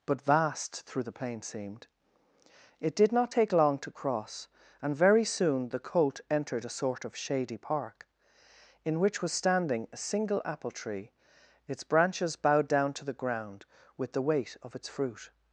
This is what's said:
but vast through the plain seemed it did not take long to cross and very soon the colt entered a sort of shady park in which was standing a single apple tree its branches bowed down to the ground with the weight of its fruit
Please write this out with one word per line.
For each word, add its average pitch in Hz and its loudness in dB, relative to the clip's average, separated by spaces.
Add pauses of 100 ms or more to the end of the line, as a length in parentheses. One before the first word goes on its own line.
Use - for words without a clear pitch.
but 135 0
vast 151 2
through - -4
the 117 -6
plain 120 -8
seemed 104 -12 (920)
it 156 -2
did 214 6
not 240 2
take 220 2
long 151 4
to - -10
cross - -4 (340)
and 147 -2
very 202 6
soon 135 0
the 127 -4
colt 147 0 (100)
entered 143 -2
a 120 -10
sort 131 -2
of - -10
shady 127 -4
park 135 -6 (800)
in 160 0
which 202 0
was 175 -4
standing 170 0
a - -16
single 208 -2
apple 147 -6
tree 104 -8 (560)
its 135 -8
branches 170 2
bowed 147 4
down 143 2
to 139 -12
the 139 -4
ground 110 -6 (320)
with 131 -6
the 139 0
weight 143 0
of 123 -14
its - -12
fruit - -6 (220)